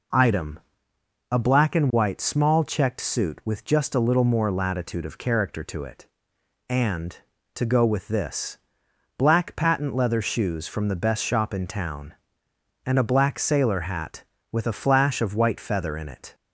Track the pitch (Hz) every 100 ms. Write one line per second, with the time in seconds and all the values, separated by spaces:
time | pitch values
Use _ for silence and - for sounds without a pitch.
0 | _ 123 127 98 78 78 _ _ _ _
1 | _ _ _ 123 117 135 151 170 143 117
2 | 104 - - 143 151 156 156 - 131 -
3 | - 127 90 73 - 107 - 151 139 131
4 | 117 127 123 117 107 95 92 90 85 90
5 | 78 - - 117 98 - 76 82 69 -
6 | - _ _ _ _ _ _ 127 117 85
7 | 85 - _ _ _ - 117 120 117 104
8 | - 107 76 - - - _ _ _ _
9 | _ - 139 170 - - 165 165 143 127
10 | 123 113 - - 98 82 - - 104 92
11 | 110 110 - 117 107 98 90 104 85 73
12 | 73 - _ _ _ _ _ _ - 131
13 | 113 131 139 - - 147 127 95 85 87
14 | 80 - _ _ _ 113 113 - 139 135
15 | 139 - 104 104 113 - - 101 82 78
16 | 76 64 - _ _